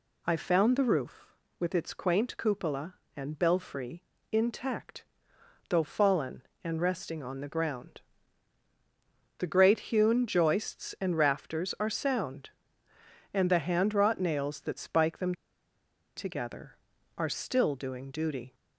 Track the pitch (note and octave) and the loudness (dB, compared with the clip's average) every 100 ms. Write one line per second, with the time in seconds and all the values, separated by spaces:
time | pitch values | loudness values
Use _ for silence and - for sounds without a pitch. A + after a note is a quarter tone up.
0 | _ _ - E3 - F3+ A3 B3+ B3+ D#3+ | _ _ -2 -2 2 4 4 4 4 2
1 | B2+ - - _ _ _ E3+ F3+ - - | 0 -12 -20 _ _ _ -2 -2 -4 -4
2 | F#3 F3+ B3 - A3 G3+ E3 C#3 E3+ _ | 0 0 0 -2 -2 0 -2 -4 -6 _
3 | _ - C#3 D3+ E3+ F3+ - C#3 B2 E3 | _ -8 -6 0 2 2 0 -8 -8 -10
4 | _ _ _ A3 A#3 - C4+ G3+ - - | _ _ _ 0 0 -4 -6 -6 -8 -20
5 | _ _ _ _ - _ _ E3+ D3+ - | _ _ _ _ -20 _ _ 0 0 2
6 | G3+ F3+ C3 C3 _ _ E3+ D#3+ F3 F3+ | 4 4 -2 -8 _ _ -6 -2 -2 -2
7 | - D#3+ B2+ C3+ C#3+ D#3+ D#3+ B2+ - - | -8 -8 -6 -6 -4 -2 -2 -4 -10 -20
8 | _ _ _ _ _ _ _ _ _ _ | _ _ _ _ _ _ _ _ _ _
9 | _ _ _ _ E3+ F3+ F#3+ A3 - A3 | _ _ _ _ 0 6 6 6 2 2
10 | G#3+ A#3+ A#3+ F3+ D#3+ F#3 - - - - | 4 2 2 2 4 2 -4 -12 -14 -4
11 | F#3 D#3+ D3 C#3 - D#3+ F#3 - G#3+ - | -2 2 2 2 -4 -6 -6 -4 -4 -2
12 | C#4 B3+ C#3 C3+ - _ _ _ _ _ | -2 -2 -4 -8 -16 _ _ _ _ _
13 | - - _ G3+ F#3 E3+ D3 F3 G3+ G#3 | -20 -20 _ 0 2 2 2 0 2 2
14 | G3+ - F3+ D3 C#3+ D3 - C#3 - D#3+ | 2 2 0 0 -2 -4 -8 -8 -2 2
15 | D#3+ - F3+ F3+ _ _ _ _ _ _ | 2 0 -4 -4 _ _ _ _ _ _
16 | _ - F#3 D3 A#2+ B2+ C#3 _ _ _ | _ -10 -8 -6 -6 -8 -14 _ _ _
17 | _ - D3 - - B3+ F#3 C#3 C3 B2+ | _ -4 -4 -4 -2 2 2 0 -4 -6
18 | C3+ D3 D#3+ C#3 A#2+ _ _ | -8 -4 -4 -4 -8 _ _